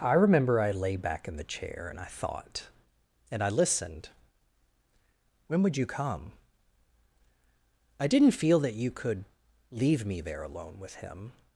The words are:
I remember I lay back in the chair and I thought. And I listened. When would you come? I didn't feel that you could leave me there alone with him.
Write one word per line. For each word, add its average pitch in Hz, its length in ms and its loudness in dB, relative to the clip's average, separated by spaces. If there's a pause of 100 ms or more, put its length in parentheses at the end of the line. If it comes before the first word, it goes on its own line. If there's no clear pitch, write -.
I 123 100 2
remember 151 460 6
I 104 120 2
lay 95 240 -2
back 85 320 -6
in 80 100 -8
the 76 60 -8
chair - 440 -10
and 85 120 -12
I 90 60 -10
thought. - 640 -10 (600)
And 107 140 -2
I 101 60 2
listened. 101 600 0 (1400)
When 165 160 0
would 185 160 2
you 131 80 0
come? 98 480 -6 (1700)
I 139 80 -2
didn't 269 240 8
feel 160 300 4
that 131 120 -2
you 117 160 -2
could 104 360 -4 (440)
leave 131 340 2
me 95 160 -4
there 78 220 -8
alone 82 380 -12
with 95 160 -14
him. 98 380 -12 (220)